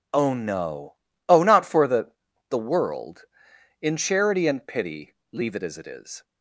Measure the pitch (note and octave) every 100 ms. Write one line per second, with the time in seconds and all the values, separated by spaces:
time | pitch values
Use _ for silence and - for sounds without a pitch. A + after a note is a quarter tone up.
0 | _ C#3+ C#3 B2+ G#2+ F#2+ E2+ D2 D2 _
1 | _ _ - E3+ F#3+ G3+ - E3+ C#3 A#2+
2 | - _ _ _ _ B2+ A2+ E3+ G#2 C#2
3 | A#1 - - _ _ - _ _ D#3 D#3+
4 | - F#3+ G#3 F#3+ E3 C3+ - B2+ F2+ D2+
5 | D2 _ _ A#2 A#2 F#2+ F2+ D#2 C2+ C2
6 | G1+ - _ _